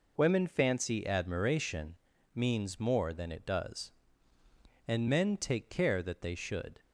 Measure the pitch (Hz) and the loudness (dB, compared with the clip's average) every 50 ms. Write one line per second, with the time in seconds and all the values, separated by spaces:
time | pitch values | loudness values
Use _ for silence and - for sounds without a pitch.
0 | _ _ _ - 147 165 185 185 185 165 - - 135 127 127 123 - - 117 107 | _ _ _ 4 4 4 6 4 2 0 2 2 2 4 2 0 0 -2 -2 -2
1 | - - 98 95 87 90 87 87 98 120 151 156 - - - 80 76 78 82 _ | 0 0 0 0 0 0 0 0 2 2 2 0 -2 -4 -4 -6 -8 -8 -12 _
2 | _ _ _ _ _ _ _ 117 120 123 120 110 101 95 92 - 104 117 127 117 | _ _ _ _ _ _ _ -2 0 0 0 0 -2 -4 -4 -2 0 2 2 2
3 | 87 80 82 80 85 85 82 - - - 95 90 - - - - - - _ _ | 2 0 -2 -4 -6 -6 -6 -8 -4 0 0 0 0 -4 -10 -12 -14 -14 _ _
4 | _ _ _ _ _ _ _ _ _ - _ _ _ - _ _ _ - 117 117 | _ _ _ _ _ _ _ _ _ -20 _ _ _ -20 _ _ _ -2 0 0
5 | 117 117 135 160 190 208 208 - - - 131 110 - _ - - 180 156 101 92 | 2 2 2 2 2 2 0 -2 -2 -2 -2 -2 -2 _ -2 0 2 2 2 0
6 | 87 92 87 _ - 87 87 - - - 104 85 - - 87 - _ _ | 0 -4 -6 _ -4 -6 -6 -6 -6 -6 -4 -6 -6 -8 -14 -18 _ _